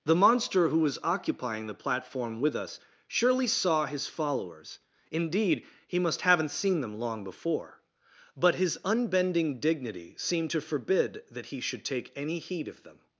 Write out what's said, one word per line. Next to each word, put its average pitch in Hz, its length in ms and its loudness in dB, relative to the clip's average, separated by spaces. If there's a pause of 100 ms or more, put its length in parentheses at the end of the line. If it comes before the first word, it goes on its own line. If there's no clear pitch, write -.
The 151 120 4
monster 190 540 4
who 156 120 2
was 147 240 2
occupying 131 600 -2
the 107 80 -6
platform 123 680 -4
with 135 160 2
us 101 240 -6 (260)
surely 254 420 2
saw 156 380 2
his 139 220 -6
followers; 104 720 -4 (320)
indeed, 165 520 0 (220)
he 180 140 -2
must 175 220 0
haven't 160 300 4
seen 190 280 0
them 107 180 -4
long 113 260 -2
before; 98 580 -4 (540)
but 165 200 4
his 180 280 0
unbending 180 760 2
dignity 117 580 -2
seemed 165 340 -2
to 160 100 0
forbid 143 680 0
that 117 160 -10
he 131 140 -8
should 120 260 -8
take 127 280 -4
any 156 260 -4
heed 160 280 -6
of 92 160 -14
them. 80 160 -20 (200)